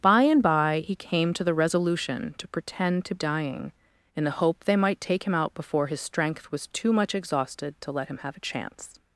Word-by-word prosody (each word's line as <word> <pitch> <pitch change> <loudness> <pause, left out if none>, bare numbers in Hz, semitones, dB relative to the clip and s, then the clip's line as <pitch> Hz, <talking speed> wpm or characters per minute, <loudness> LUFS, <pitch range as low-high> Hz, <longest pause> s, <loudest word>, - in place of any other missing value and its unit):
By 205 +6 +8
and 295 0 +7
by 155 -3 +4
he 195 - -3
came 170 -2 0
to 190 - -3
the 175 -2 +2
resolution 175 +7 0
to 185 - -8
pretend 180 +1 -2
to - - -5
dying, 150 -4 -3 0.5
in 155 - 0
the 145 +4 -1
hope 165 0 +2
they 200 - +4
might 195 -1 +3
take 185 0 -1
him 195 -3 +1
out 160 -1 0
before 150 -3 -1
his 150 -1 -5
strength 160 -1 -3
was 145 -1 -5
too 230 - 0
much 210 -3 +2
exhausted 145 -4 -4
to 145 - -7
let 135 -1 -4
him 135 -1 -9
have 140 0 -8
a - - -20
chance. - - -8
165 Hz, 215 wpm, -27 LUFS, 150-190 Hz, 0.5 s, By